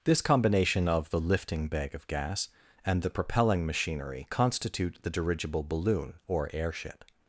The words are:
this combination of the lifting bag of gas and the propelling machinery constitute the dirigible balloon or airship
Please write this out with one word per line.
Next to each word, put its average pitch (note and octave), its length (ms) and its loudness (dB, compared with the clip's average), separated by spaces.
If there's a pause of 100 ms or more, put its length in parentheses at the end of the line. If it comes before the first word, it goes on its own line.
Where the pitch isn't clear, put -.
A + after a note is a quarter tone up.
this D#3+ 200 2
combination G2+ 640 4
of E2 240 0
the E2+ 80 0
lifting E2 480 0
bag D2+ 260 -4
of - 140 -14
gas D2+ 420 -4 (340)
and F#2 200 2
the F2+ 80 0
propelling G2 560 2
machinery C#2+ 640 -4
constitute A2+ 720 -2
the - 80 -4
dirigible E2 520 -2
balloon D#2+ 520 -2 (120)
or E2 280 -2
airship D#2+ 500 -6 (240)